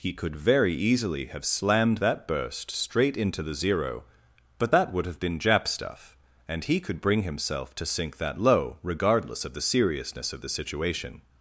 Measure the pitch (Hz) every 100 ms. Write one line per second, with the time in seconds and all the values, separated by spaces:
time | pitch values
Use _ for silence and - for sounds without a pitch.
0 | 92 - 85 76 85 139 101 73 104 123
1 | 107 71 65 73 - - 98 107 113 107
2 | 104 101 - 76 60 - - - - 113
3 | 139 135 101 87 78 76 92 90 67 60
4 | - _ _ _ _ _ 117 170 185 90
5 | 87 80 90 85 107 107 - - - -
6 | - _ _ _ - 82 - 180 - 82
7 | 101 107 87 71 - 73 65 - 82 -
8 | 80 - 76 - 120 104 65 - 87 82
9 | 98 113 60 58 73 71 - 131 101 71
10 | - 65 - 69 67 - 76 73 85 82
11 | 65 - _ _